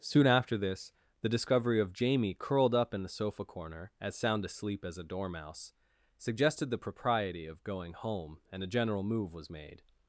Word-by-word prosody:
Soon 145 -1 +7
after 125 -2 +6
this, 95 -2 -4 0.3
the 115 - +1
discovery 120 0 +3
of 100 -4 +1
Jamie 120 -2 +2
curled 130 +5 +3
up 120 -1 +4
in 100 -3 -4
the 95 - -8
sofa 105 -1 -4
corner, 85 +2 -12
as 100 0 -5
sound 110 -3 +1
asleep 100 +2 -5
as 90 0 -8
a 90 - -9
dormouse, 85 -3 -8 0.4
suggested 145 +4 +1
the 115 - -1
propriety 100 - -1
of 80 +1 -14
going 90 -5 -7
home, 85 -7 -6
and 95 0 -7
a - - -4
general 105 -1 +1
move 105 -3 -1
was 80 -1 -13
made. 75 -3 -14
100 Hz, 185 wpm, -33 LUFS, 90-120 Hz, 0.4 s, Soon